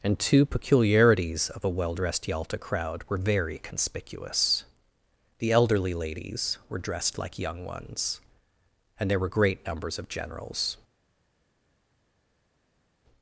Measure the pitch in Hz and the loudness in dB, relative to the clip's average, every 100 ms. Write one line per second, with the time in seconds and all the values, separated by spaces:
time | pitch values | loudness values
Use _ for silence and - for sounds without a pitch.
0 | 104 104 - 139 143 - - 135 107 107 | 0 0 4 6 6 0 4 4 6 8
1 | 117 101 85 80 - - 98 90 85 85 | 8 6 2 -4 -4 -2 -2 -2 -2 -2
2 | 90 - - 80 80 - - 95 80 80 | -2 -2 -4 -6 -4 -8 -4 -4 -4 -8
3 | - 95 95 104 82 80 - - - - | -4 -2 2 0 0 -6 -8 -6 -4 -6
4 | - 50 50 - - - - _ _ _ | -10 -12 -6 -2 0 -2 -4 _ _ _
5 | _ _ _ _ 110 113 120 104 92 85 | _ _ _ _ 4 4 6 4 2 -2
6 | 80 80 95 - - - - 95 - 85 | -4 -6 -8 -6 -6 -8 -8 -8 -6 -4
7 | - - 95 - 87 87 90 87 - - | -4 -4 -8 -6 -6 -6 -10 -10 -10 -8
8 | - - _ _ _ _ _ _ _ - | -6 -8 _ _ _ _ _ _ _ -4
9 | 101 98 92 110 101 90 - 85 82 - | 0 0 0 4 2 2 -6 -6 -6 -8
10 | - - - 82 - - - - _ _ | -8 -8 -8 -10 -8 -6 -6 -8 _ _
11 | _ _ _ _ _ _ _ _ _ _ | _ _ _ _ _ _ _ _ _ _
12 | _ _ _ _ _ _ _ _ _ _ | _ _ _ _ _ _ _ _ _ _
13 | _ _ | _ _